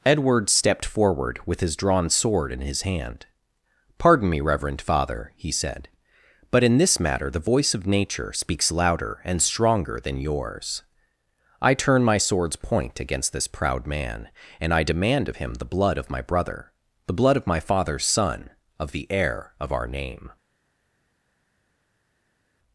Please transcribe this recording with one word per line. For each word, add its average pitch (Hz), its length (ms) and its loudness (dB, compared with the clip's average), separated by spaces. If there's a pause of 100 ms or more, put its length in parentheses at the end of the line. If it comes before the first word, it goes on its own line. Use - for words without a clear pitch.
Edward 131 460 4
stepped - 360 2
forward 71 600 0
with 85 140 -2
his 82 160 0
drawn 92 340 2
sword 87 420 0
in 64 100 -6
his 69 200 -6
hand. 69 460 -6 (720)
"Pardon 139 300 6
me, 78 120 0
reverend 71 400 -2
father," 67 540 -2
he - 160 -8
said, - 380 -6 (600)
"but 123 140 4
in 120 160 6
this 185 200 4
matter 69 300 -2
the 82 100 -4
voice 123 360 0
of 92 100 -8
nature 98 480 -2
speaks - 380 -2
louder 82 520 0
and 87 200 0
stronger 104 560 0
than 67 180 -6
yours. 69 640 -6 (800)
I 131 140 6
turn 131 280 4
my 110 140 4
sword's 90 380 0
point 69 440 -4
against - 320 -4
this 67 160 -4
proud 65 380 -2
man, 62 440 -6 (300)
and 82 140 0
I 80 80 4
demand 90 480 0
of - 80 -10
him 60 200 -8
the 62 100 -8
blood 90 320 0
of 67 140 -8
my 65 100 -4
brother - 500 -4 (360)
the 98 60 -4
blood 131 240 4
of - 100 -2
my 90 120 0
father's 80 460 -2
son 82 460 -2 (280)
of 76 120 -6
the - 180 -8
heir 82 500 -2
of 69 140 -6
our 60 140 -4
name! 65 440 -10 (2500)